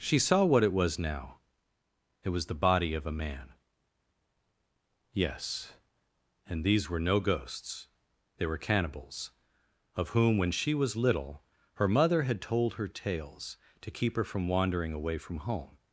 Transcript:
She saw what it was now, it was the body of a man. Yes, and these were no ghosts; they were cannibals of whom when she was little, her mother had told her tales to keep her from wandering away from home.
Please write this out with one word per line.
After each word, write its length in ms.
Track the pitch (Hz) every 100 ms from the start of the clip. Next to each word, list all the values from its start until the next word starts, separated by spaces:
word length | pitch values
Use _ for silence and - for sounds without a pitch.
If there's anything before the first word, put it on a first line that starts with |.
She 140 | - 147
saw 260 | - 185
what 200 | 190 127
it 100 | 107
was 240 | 92 87 80
now, 400 | 80 73 67 - _ _ _ _ _ _ _ _
it 60 | 98
was 180 | 87 78
the 160 | 78
body 320 | 92 90 85
of 100 | 78
a 60 | 76
man. 380 | 78 78 67 - - _ _ _ _ _ _ _ _ _ _ _ _ _ _ _
Yes, 600 | 104 82 - - - - - _ _ _ _ _ _ -
and 160 | 85
these 240 | 87 104 -
were 100 | 85
no 200 | 85 101
ghosts; 640 | 98 80 65 - - - - _ _ _ _ _
they 100 | 82
were 160 | 80
cannibals 680 | - 104 82 73 - - - _ _ _ _ _ _ -
of 140 | 85
whom 260 | 117 117 107
when 160 | 90
she 200 | - -
was 220 | 151 135
little, 480 | 107 123 87 69 71 _ _ _
her 160 | - 98
mother 340 | 117 165 170
had 180 | 131 107
told 340 | - 117 120
her 120 | - 98
tales 680 | - 104 85 73 - - - _ _
to 100 | -
keep 240 | - 117
her 80 | 117
from 240 | 104 101 90
wandering 460 | 92 92 90 82
away 260 | 76 80 80
from 200 | - 85
home. 400 | 117 98 69 - _